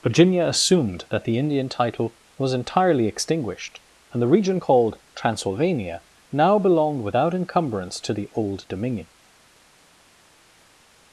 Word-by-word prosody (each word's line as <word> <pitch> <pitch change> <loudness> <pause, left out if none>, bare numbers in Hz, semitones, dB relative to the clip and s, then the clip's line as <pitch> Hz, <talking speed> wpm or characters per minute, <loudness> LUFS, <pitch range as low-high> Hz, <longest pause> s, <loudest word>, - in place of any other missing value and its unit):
Virginia 170 +7 +5
assumed 115 - +2
that - - -3
the 115 0 0
Indian 135 -1 -1
title 115 -2 -3 0.2
was 135 -1 0
entirely 150 +1 +2
extinguished, 155 +9 -4 0.3
and - - -4
the 120 - +2
region 190 - +3
called 120 - +3 0.2
Transylvania 110 - -2 0.3
now 160 +9 +5
belonged 155 -9 +2
without 115 - 0
encumbrance 150 - -3
to - - -4
the 105 -1 -7
Old 100 -5 -5
Dominion. 110 +3 -6
130 Hz, 120 wpm, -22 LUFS, 110-170 Hz, 0.3 s, Virginia